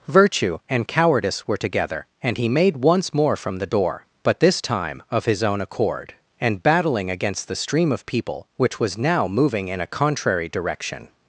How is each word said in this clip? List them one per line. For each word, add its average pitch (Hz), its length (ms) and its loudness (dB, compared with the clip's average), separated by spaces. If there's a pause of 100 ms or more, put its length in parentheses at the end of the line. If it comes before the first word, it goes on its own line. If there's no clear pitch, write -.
Virtue 139 500 4 (100)
and 120 200 -2
cowardice 135 600 0
were 104 100 -2
together, 87 500 -4 (140)
and 120 160 -2
he 120 120 0
made 156 280 2
once 165 360 2
more 143 220 2
from 95 240 -6
the 95 80 -4
door, 92 400 0 (180)
but 113 160 2
this 180 220 4
time 82 500 -4
of 113 140 0
his 107 180 2
own 101 160 0
accord, 92 540 -4 (260)
and 107 240 -2
battling 147 480 2
against 95 360 -4
the 92 80 -4
stream 156 360 0
of - 140 -4
people 82 400 -4 (100)
which - 240 0
was 101 180 0
now 135 300 0
moving 104 400 0
in 92 140 -4
a 82 40 -2
contrary 110 600 -2
direction. 85 640 -6 (180)